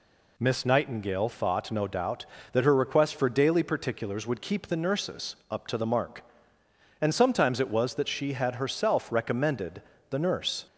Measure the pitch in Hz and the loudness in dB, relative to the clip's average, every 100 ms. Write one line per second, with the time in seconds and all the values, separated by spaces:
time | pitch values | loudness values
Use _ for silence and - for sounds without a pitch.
0 | _ _ _ _ 123 123 127 135 143 113 | _ _ _ _ 0 2 4 2 2 -4
1 | 101 92 113 - 101 92 - 107 98 92 | -2 -2 -2 0 0 0 -2 -4 -2 -2
2 | 87 120 - - - 127 139 135 131 156 | -4 -6 -10 -20 -2 2 4 4 4 2
3 | 151 - 131 117 147 170 156 160 - 113 | 2 0 0 4 4 2 0 -2 -4 -4
4 | 104 101 107 123 - 196 - 165 170 202 | -6 -6 -4 -6 -4 -6 -2 -2 0 -2
5 | - 69 - - _ 110 - 117 113 117 | -4 -10 -12 -12 _ -8 -4 -2 0 0
6 | 87 - - _ _ _ _ _ _ _ | -2 -10 -20 _ _ _ _ _ _ _
7 | 156 - 254 233 139 117 131 110 127 - | -2 4 4 6 2 2 0 2 0 -2
8 | 143 - 139 127 127 123 131 - 220 147 | -4 -4 -6 -2 -2 -2 -6 0 2 2
9 | - 113 - 123 151 120 85 90 - _ | 2 -2 0 0 0 0 -6 -8 -20 _
10 | _ 135 180 123 - - - | _ -2 0 -2 -4 -8 -12